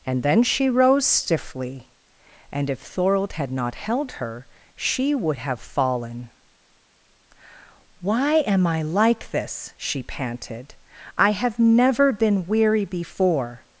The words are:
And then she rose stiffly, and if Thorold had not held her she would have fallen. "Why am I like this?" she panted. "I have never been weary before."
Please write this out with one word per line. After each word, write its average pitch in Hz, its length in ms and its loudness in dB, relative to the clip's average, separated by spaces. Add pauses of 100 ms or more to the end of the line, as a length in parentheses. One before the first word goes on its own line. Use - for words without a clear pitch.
And 131 180 -2
then 160 200 4
she 269 260 0
rose 254 360 4
stiffly, 131 840 -4 (600)
and 143 180 -2
if 135 100 -4
Thorold 196 540 0
had 139 180 -4
not 127 240 -4
held 254 380 -4
her 117 340 -8 (280)
she - 380 -2
would 160 240 0
have 123 240 -6
fallen. 123 680 -2 (1700)
"Why 254 360 2 (100)
am 190 180 2
I 165 160 0
like 202 500 0
this?" - 460 -6
she - 240 -6
panted. 120 760 -8 (420)
"I 202 140 4
have 214 280 -2
never 240 520 4
been 202 360 0
weary 220 380 2
before." 160 800 -2 (160)